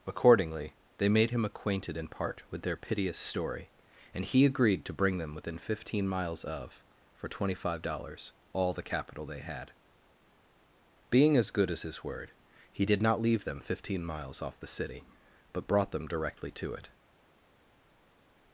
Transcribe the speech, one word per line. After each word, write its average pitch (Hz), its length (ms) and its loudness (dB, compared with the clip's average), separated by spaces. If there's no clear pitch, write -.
Accordingly 82 680 4
they 104 120 2
made 110 220 4
him 117 140 0
acquainted 95 520 -4
in 80 100 -6
part - 440 -6
with 87 100 -8
their 87 160 -2
piteous 95 400 -2
story, 80 540 -4
and 92 100 -4
he 131 220 6
agreed 120 400 4
to - 80 -6
bring 95 240 2
them 78 160 -4
within 82 240 -6
fifteen 104 500 -2
miles 90 360 -2
of 78 400 -8
for - 140 -10
twenty 95 280 -2
five 85 260 -2
dollars, - 520 -6
all 92 200 2
the 87 100 -6
capital - 420 -6
they 71 160 -8
had. 71 320 -10
Being 143 280 6
as 113 140 2
good 92 200 2
as 82 120 -2
his 80 200 -8
word, 67 280 -8
he 101 140 0
did 101 160 2
not 110 200 4
leave 113 240 2
them 71 160 -6
fifteen 92 420 -4
miles 76 380 -6
off 73 180 -8
the - 80 -8
city, - 360 -4
but 90 140 -6
brought 101 240 2
them 76 160 -4
directly 78 440 -4
to 71 220 -6
it." - 180 -12